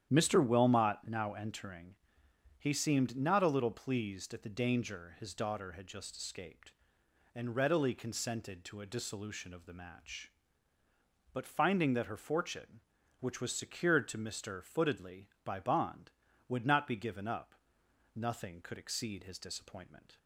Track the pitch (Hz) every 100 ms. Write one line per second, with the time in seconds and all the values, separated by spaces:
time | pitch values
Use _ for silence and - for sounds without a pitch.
0 | _ 139 156 202 123 120 123 117 107 101
1 | - 113 107 101 107 - 101 85 90 -
2 | _ _ _ _ - _ 143 143 156 139
3 | 123 127 143 202 180 139 120 - - 127
4 | 104 95 - 113 113 95 120 123 110 95
5 | 87 - 107 - 107 107 95 87 95 101
6 | - - - - 85 - - _ _ _
7 | _ _ _ 120 120 117 139 170 135 -
8 | 117 104 - 113 107 90 - 104 101 120
9 | - 101 104 101 90 90 87 87 87 82
10 | - - - _ _ _ _ _ _ _
11 | _ _ _ 131 - - 156 196 147 120
12 | 101 107 - 156 165 - - 113 _ _
13 | _ _ 127 - 120 - - - 170 156
14 | 107 110 110 - - 92 - - 160 101
15 | 90 95 101 _ - 95 113 156 98 -
16 | - _ _ _ _ 127 113 147 143 113
17 | 113 98 104 98 69 _ _ _ _ _
18 | _ 117 117 117 101 87 - 98 - -
19 | 117 98 95 90 90 - - 95 87 78
20 | _ -